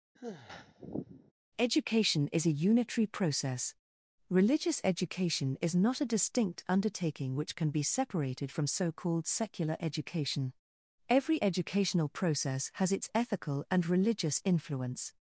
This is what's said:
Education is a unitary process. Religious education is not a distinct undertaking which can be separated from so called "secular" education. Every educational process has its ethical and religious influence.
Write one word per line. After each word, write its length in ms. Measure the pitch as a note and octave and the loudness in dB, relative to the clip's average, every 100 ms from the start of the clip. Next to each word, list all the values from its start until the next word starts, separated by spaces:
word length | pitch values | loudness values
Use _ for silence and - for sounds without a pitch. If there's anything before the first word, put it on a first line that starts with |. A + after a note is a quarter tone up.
| _ _ A#3+ E3 A2+ - - _ - - - - _ _ _ - | _ _ -12 -12 -16 -20 -20 _ -10 -8 -10 -18 _ _ _ -2
Education 680 | A#3+ D#4 - A3+ G#3 D#3 C#3+ | 2 2 2 0 2 2 2
is 160 | E3 E3 | 2 2
a 40 | |
unitary 540 | D3 F3+ A#3 A3+ - G#3+ | 2 4 4 2 0 0
process. 720 | - F3 C#3+ C3+ B2+ - - _ _ _ _ _ | 0 0 0 -2 -4 -6 -10 _ _ _ _ _
Religious 540 | F#3 G3+ D#4 F4 - | 4 6 4 0 0
education 720 | F#3+ F3 F3 - F3+ - C3+ C3 | -2 0 -4 -2 -2 0 -2 0
is 140 | E3+ F3 | 0 2
not 260 | G#3+ C4 | 2 0
a 40 | B3 | 0
distinct 580 | A3 - - G3 - - | 0 0 0 0 -2 0
undertaking 680 | F#3+ G3+ - E3+ - C3+ C3 | 0 0 -2 -4 -2 -4 -4
which 180 | D3+ | -4
can 160 | - D#3 | -2 0
be 140 | D3 | 0
separated 680 | D3 - C4 F3 C3+ B2+ C#3 | -2 -2 -2 -2 -2 -2 -4
from 160 | - C#3+ | -2 -2
so 260 | - E3+ | 0 -2
called 360 | - F3 E3 - | -2 -2 0 -2
"secular" 500 | - A3 - D#3 D#3 | -4 -4 -2 -2 -2
education. 720 | E3 D3+ - E3+ C#3+ - C3 - _ _ _ _ - | -2 -4 -4 -4 -2 -2 -4 -6 _ _ _ _ 2
Every 320 | B3+ - D#4 | 2 4 2
educational 680 | G3+ F3+ - G3+ G3 F3 D3+ | 2 0 0 0 2 2 0
process 640 | - F3+ D3 C#3 C3 - - | 0 0 0 0 -2 -6 -2
has 140 | F#3 | 0
its 200 | F#3+ - | 0 0
ethical 520 | A3+ A#3+ G3+ - C#3 - | -2 0 -4 -2 -4 0
and 160 | F#3 E3 | 0 4
religious 540 | F3+ G3+ G#3+ D#3+ - G3 | 2 2 0 -2 -2 2
influence. 680 | E3+ - C3+ B2+ B2 - _ _ | 0 0 -4 -4 -6 -12 _ _